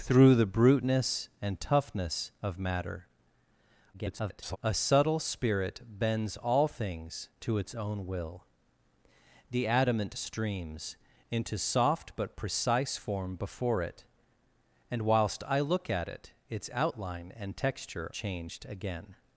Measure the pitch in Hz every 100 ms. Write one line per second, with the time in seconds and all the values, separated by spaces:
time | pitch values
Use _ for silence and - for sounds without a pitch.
0 | - 127 131 123 107 107 123 139 127 131
1 | 123 - - _ 101 95 - 143 - 104
2 | 85 - - _ 104 87 92 90 90 90
3 | - _ _ _ _ _ _ _ _ 95
4 | 98 - 104 - - - 110 - - 143
5 | 147 160 - - 117 101 92 - 117 101
6 | 110 110 107 - 120 131 151 - 101 82
7 | 82 - - _ - 110 95 120 104 104
8 | 92 92 82 90 _ _ _ _ _ _
9 | _ _ _ - _ 123 110 123 131 113
10 | 101 - - - 110 98 82 78 - -
11 | _ _ _ 117 110 104 - 131 123 160
12 | - - 101 - 104 - - 120 139 -
13 | - 101 92 92 104 - 123 104 85 -
14 | - _ _ _ _ _ _ _ _ 120
15 | 110 110 107 - - 139 143 180 - 92
16 | 85 - - _ _ 107 - 120 156 113
17 | 95 87 87 92 98 - 135 - - -
18 | 82 - 104 90 82 - - 98 98 85
19 | 101 95 _